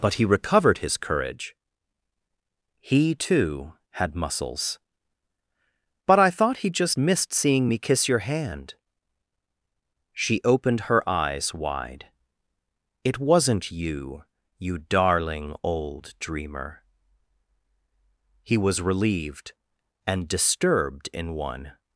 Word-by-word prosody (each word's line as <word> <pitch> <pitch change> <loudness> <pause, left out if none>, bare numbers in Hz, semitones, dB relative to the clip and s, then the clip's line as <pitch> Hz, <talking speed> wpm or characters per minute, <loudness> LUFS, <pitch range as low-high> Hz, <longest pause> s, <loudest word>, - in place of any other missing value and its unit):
But 105 -2 +1
he 115 - +2
recovered 100 -2 +4
his - - -1
courage. - - -5 1.2
He, 150 +4 +2
too, 80 - -1 0.2
had 75 - -4
muscles. 80 -5 -4 1.3
'But 190 +1 +8
I 190 -2 +7
thought 220 +5 0
he 195 - 0
just 170 -5 +1
missed 170 +7 +2
seeing 135 -4 +3
me 115 0 0
kiss 135 -3 +2
your 120 -4 +2
hand.' 125 - -6 1.4
She - - -1
opened 120 -3 +2
her - - +3
eyes 70 -2 -1
wide. 70 -5 -7 1.0
'It 130 0 -1
wasn't 140 - +3
you, 75 -6 -8 0.4
you 90 -1 -6
darling 80 -3 0
old 80 -4 -6
dreamer.' 75 -4 -9 1.6
He 115 +1 +1
was 95 -3 +1
relieved 95 -5 -2 0.5
and 95 -3 -3
disturbed 70 0 +2
in 85 -1 -8
one. 70 -3 -9
90 Hz, 105 wpm, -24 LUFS, -, 1.6 s, But